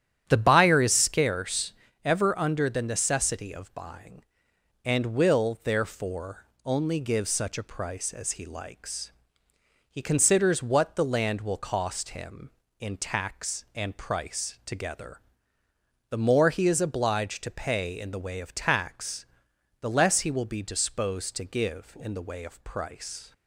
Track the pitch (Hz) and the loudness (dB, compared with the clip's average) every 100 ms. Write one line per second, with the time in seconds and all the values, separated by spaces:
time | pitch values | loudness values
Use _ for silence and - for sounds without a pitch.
0 | _ _ _ 131 113 147 180 156 123 - | _ _ _ 6 8 8 8 6 6 4
1 | - - 135 90 92 - - _ _ _ | 2 2 2 0 -4 -6 -6 _ _ _
2 | 143 175 196 - 156 151 143 123 117 113 | 0 2 2 2 0 2 0 0 -2 -2
3 | - 135 - 113 101 85 101 - 87 85 | 0 0 0 -4 -8 -10 -12 -14 -14 -16
4 | - - _ _ _ _ _ _ 123 123 | -18 -20 _ _ _ _ _ _ -2 0
5 | 120 117 180 135 110 113 - 110 113 - | 0 2 4 4 2 -2 0 0 0 -4
6 | 95 90 92 - _ _ 131 135 156 160 | -6 -6 -8 -14 _ _ -2 0 0 -2
7 | 123 113 101 - 101 - - - 90 92 | 0 0 0 -2 -4 -6 -10 -8 -8 -6
8 | - - 107 - 82 82 - - - - | -8 -6 -8 -8 -10 -12 -12 -14 -12 -10
9 | - _ _ _ _ _ _ _ _ - | -12 _ _ _ _ _ _ _ _ -10
10 | - 151 - 190 190 160 120 135 160 - | 0 4 6 6 4 0 2 2 2 0
11 | 143 123 110 104 107 95 - 101 90 - | 0 2 2 0 -4 -6 -2 -2 -2 -6
12 | - 87 85 - - _ _ _ 107 95 | -10 -10 -12 -14 -18 _ _ _ -8 -6
13 | - 104 95 - - - _ 117 101 - | -4 -4 -4 -8 -8 -8 _ -6 -6 -8
14 | - 95 71 - - - - 98 90 73 | -4 -4 -4 -8 -8 -10 -12 -8 -8 -10
15 | 62 - _ _ _ _ _ _ _ _ | -14 -18 _ _ _ _ _ _ _ _
16 | _ 113 113 131 160 156 180 160 175 127 | _ 0 6 6 6 4 2 2 0 2
17 | 117 107 107 - 120 - - 110 87 90 | 2 2 -2 -6 -10 -6 -2 -2 -2 -6
18 | 104 95 92 92 87 - - 123 87 - | -8 -8 -6 -8 -8 -2 2 2 0 -10
19 | - - - _ _ _ _ _ 113 123 | -10 -10 -14 _ _ _ _ _ -2 4
20 | 180 - 160 131 113 107 101 - - - | 4 4 0 -2 -2 -6 -4 -4 -4 -2
21 | 101 95 - - 92 123 107 85 - - | -4 -4 -8 -10 -6 -2 -2 -4 -16 -12
22 | 117 95 90 87 85 - - 101 78 90 | -8 -6 -8 -10 -10 -12 -10 -8 -8 -10
23 | - - - _ | -14 -14 -16 _